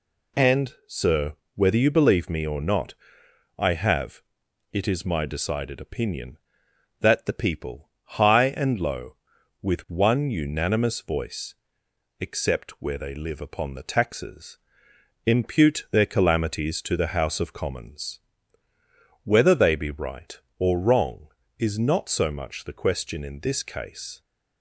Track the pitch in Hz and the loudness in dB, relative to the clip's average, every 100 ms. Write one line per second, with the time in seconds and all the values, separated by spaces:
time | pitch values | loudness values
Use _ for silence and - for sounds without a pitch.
0 | _ _ _ - 127 135 135 - _ - | _ _ _ 2 4 4 0 -8 _ 0
1 | 87 80 73 - _ - 95 110 139 151 | 2 2 0 -8 _ 2 2 4 2 4
2 | 139 92 - 80 76 73 80 98 60 - | 4 4 0 -4 -2 -2 0 -2 -2 -14
3 | _ _ _ _ _ - 95 80 104 76 | _ _ _ _ _ -2 -2 0 0 0
4 | 64 - _ _ _ _ _ 98 104 87 | -2 -12 _ _ _ _ _ -4 -2 -4
5 | 90 82 76 73 - 71 69 69 - - | -2 -2 -2 -6 -4 -6 -6 -12 -12 -4
6 | 117 73 62 76 _ _ _ _ _ _ | -4 -4 -10 -16 _ _ _ _ _ _
7 | 107 113 - - 104 78 64 62 _ _ | 2 2 0 -2 -2 -2 -8 -12 _ _
8 | _ - 104 113 131 - 135 110 78 65 | _ 2 6 6 4 0 -2 0 -2 -4
9 | 62 _ _ _ _ _ 98 87 - 87 | -8 _ _ _ _ _ -2 -2 -4 2
10 | 101 131 147 95 71 76 87 110 117 - | 2 2 0 -2 -2 -2 0 0 0 -4
11 | - 73 58 - - _ _ _ _ _ | -4 -4 -4 -10 -14 _ _ _ _ _
12 | _ _ - - - 82 - - 76 71 | _ _ -10 -4 0 -2 -4 -10 -6 -6
13 | 69 69 80 71 71 - 73 67 - - | -6 -6 -6 -6 -8 -6 -6 -8 -2 -2
14 | - - 52 - - - _ _ _ _ | -2 -6 -14 -14 -20 -20 _ _ _ _
15 | _ _ - 120 117 - 151 147 - 110 | _ _ 2 2 2 4 4 4 0 0
16 | 104 117 87 82 82 - 78 82 - 85 | 2 4 4 4 0 -4 -6 -6 -4 -2
17 | 82 87 78 - 85 - 76 64 58 71 | 0 0 -2 -2 -6 -6 -8 -8 -14 -14
18 | - - _ _ _ _ _ _ _ _ | -14 -14 _ _ _ _ _ _ _ _
19 | _ _ - 104 156 156 92 78 76 71 | _ _ 4 6 6 6 4 4 -4 -6
20 | 69 65 - - _ _ 92 87 98 123 | -8 -8 -18 -20 _ _ 0 2 2 2
21 | 71 50 - _ _ _ 113 104 120 185 | 0 -6 -20 _ _ _ -4 0 0 0
22 | - - 82 71 65 - - - 98 87 | -2 -2 -2 -2 -10 -12 -12 -2 -2 0
23 | - 78 71 71 127 135 - - 52 - | -6 -8 -8 -6 -6 -6 -8 -10 -10 -12
24 | - - _ _ _ _ | -16 -18 _ _ _ _